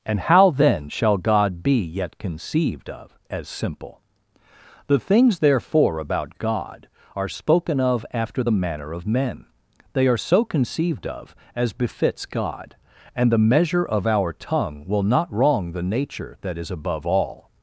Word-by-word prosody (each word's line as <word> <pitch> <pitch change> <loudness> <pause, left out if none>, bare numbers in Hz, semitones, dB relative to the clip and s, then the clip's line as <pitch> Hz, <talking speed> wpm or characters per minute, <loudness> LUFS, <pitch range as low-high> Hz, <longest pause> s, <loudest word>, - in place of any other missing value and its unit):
and 110 -2 -1
how 180 - +7
then 135 - +2
shall 105 +4 +2
God 100 -3 +1
be 135 -6 +3
yet 85 0 -6
conceived 90 - -3
of - - -13
as - - -7
Simple? - - -8 0.9
The 140 -1 +4
things 215 - +4
therefore 140 - +3
about 80 - -5
God, 110 -2 -4 0.3
are 100 0 -3
spoken 155 -3 +1
of 125 -3 +1
after 115 +1 -2
the 120 -1 0
manner 80 -7 -2
of 85 +3 -8
men: 125 +4 -2 0.5
they 130 -1 +3
are 120 -2 +3
so 185 - +3
conceived 160 - -2
of, - - -9 0.2
as 120 -2 -1
befits 120 +2 -2
God, - - -6 0.4
and 120 -1 +2
the 115 - +4
measure 155 +11 +3
of 105 -1 -1
our 100 -6 +1
tongue 75 -1 -4
will 100 0 0
not 125 - +1
wrong 100 - +1
the 90 -1 -5
Nature 115 +10 -4
That 90 -3 -6
is 85 +2 -7
above 80 -5 -5
all. - - -2
115 Hz, 160 wpm, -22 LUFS, 90-145 Hz, 0.9 s, how